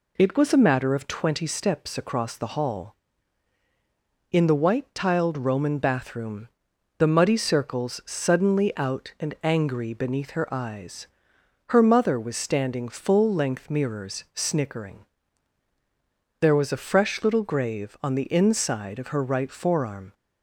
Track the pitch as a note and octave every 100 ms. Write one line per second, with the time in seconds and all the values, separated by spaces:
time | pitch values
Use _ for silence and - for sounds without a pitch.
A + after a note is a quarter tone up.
0 | _ - F#3+ - D4 C#4 G3+ C3 C3 C#3
1 | - - D#3+ D3+ D#3 - G#3+ D#3+ - -
2 | - B2+ A#2 - A2+ D3 C#3+ G2+ F#2 _
3 | _ _ _ _ _ _ _ _ _ _
4 | _ _ _ F3 E3 D3 E3 B3 - -
5 | F#3+ F3 E3+ D3+ B2+ C3 D3 D3 C3+ B2+
6 | - A#2+ A2+ G#2 A2+ _ _ _ _ _
7 | D#3 D#3+ F#3 A3+ - D3+ C3+ B2+ B2 -
8 | - - - F3 G3 G3 G#3 - C3+ C3
9 | - _ D#3 - D#3+ E3 D3+ B2 A2+ A#2
10 | C3 C3+ C#3 E3 - C3 A#2+ G#2 F2 -
11 | - _ _ _ _ _ - A#3+ A3+ A#3
12 | A3+ B2+ A2+ - - C#3+ C3 B2 A#2+ -
13 | - G3 A3 F#3 C#3 C3 - D3 C3+ G#2+
14 | F#2+ - - - - D#3 C3+ A#2+ G2+ G#2+
15 | _ _ _ _ _ _ _ _ _ _
16 | _ _ _ _ D#3+ D3 C#3 C#3 - F#3+
17 | G#3 - A3 A3+ G#3 D3 A#2+ A2 G2+ -
18 | C#3 C3 - E3+ G3+ A3 - A2+ G2+ G#2+
19 | B2+ D3 C3 C3 C3+ - F3+ E3+ A#2 G2+
20 | F#2+ _ _ _